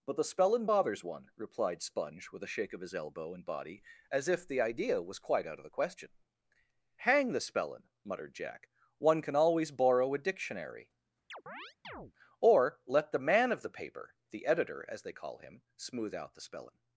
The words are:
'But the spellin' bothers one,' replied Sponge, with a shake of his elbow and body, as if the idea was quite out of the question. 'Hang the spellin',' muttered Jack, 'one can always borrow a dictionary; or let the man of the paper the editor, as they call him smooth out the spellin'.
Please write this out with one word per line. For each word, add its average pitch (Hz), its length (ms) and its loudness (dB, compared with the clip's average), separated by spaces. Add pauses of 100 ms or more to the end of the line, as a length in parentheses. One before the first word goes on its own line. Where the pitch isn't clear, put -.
'But 139 100 -4
the 156 80 0
spellin' 208 440 4
bothers 190 380 2
one,' 73 320 -10
replied 101 480 -2
Sponge, 80 480 -6
with 87 120 -10
a 98 60 -8
shake 101 240 -4
of 95 80 -10
his 90 140 -10
elbow 80 400 -6
and 90 100 -14
body, 80 380 -8 (280)
as 139 180 -2
if 175 180 0
the 127 140 -2
idea 120 420 0
was 92 160 -12
quite 107 280 0
out 78 120 -10
of 69 60 -18
the 76 60 -14
question. - 400 -4 (880)
'Hang 262 360 2
the 120 80 2
spellin',' 73 480 -4 (160)
muttered 78 280 -6
Jack, 64 360 -10 (300)
'one 156 220 4
can 147 140 -6
always 160 380 4
borrow 127 420 4
a 143 40 -2
dictionary; 90 760 -8 (1500)
or 151 440 6
let 147 260 2
the 143 60 0
man 208 340 4
of 147 80 -4
the - 80 -8
paper - 460 -12 (160)
the 107 140 -10
editor, 143 440 0
as 110 140 -10
they 92 100 -8
call 62 240 -10
him 71 260 -20 (140)
smooth 110 380 -6
out 80 180 -8
the - 80 -20
spellin'. - 380 -14 (180)